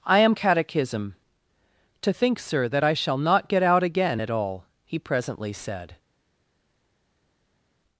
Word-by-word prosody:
"I 190 - +5
am 220 +1 +7
catechism 155 - 0 0.8
to 200 - 0
think, 245 0 0
sir, 130 -6 -2
that 140 +2 +1
I 150 +1 +4
shall 135 -3 -1
not 175 +9 +2
get 190 -2 +3
out 180 0 +5
again 180 -9 0
at 110 +1 -5
all," 95 -5 -4 0.2
he 165 - -7
presently 120 -7 -5
said. 95 -2 -11
150 Hz, 135 wpm, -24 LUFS, 110-185 Hz, 0.8 s, am